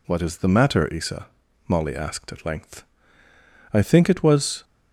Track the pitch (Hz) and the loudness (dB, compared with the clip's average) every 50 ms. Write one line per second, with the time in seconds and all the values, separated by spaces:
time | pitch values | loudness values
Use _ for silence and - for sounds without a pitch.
0 | _ - 87 85 87 82 - - - 92 92 110 135 143 - 92 78 - - 80 | _ -4 -4 -2 -2 -6 -6 -2 0 2 4 4 4 4 2 0 -2 -2 -4 -8
1 | - - - - - _ _ _ _ _ _ _ _ - 92 82 78 73 65 71 | -8 -8 -10 -12 -14 _ _ _ _ _ _ _ _ -4 -2 -2 -2 -4 -6 -8
2 | 76 73 - - - - - 78 - 85 78 - - _ - - _ _ _ _ | -8 -10 -10 -12 -14 -16 -18 -12 -8 -8 -8 -8 -12 _ -20 -20 _ _ _ _
3 | _ _ _ _ _ _ _ _ _ _ _ _ _ _ - 107 - - - 170 | _ _ _ _ _ _ _ _ _ _ _ _ _ _ 0 0 2 6 4 4
4 | 170 - 180 - - 156 147 143 - - - - _ _ _ _ _ _ | 6 4 0 2 4 2 2 2 0 -4 -8 -10 _ _ _ _ _ _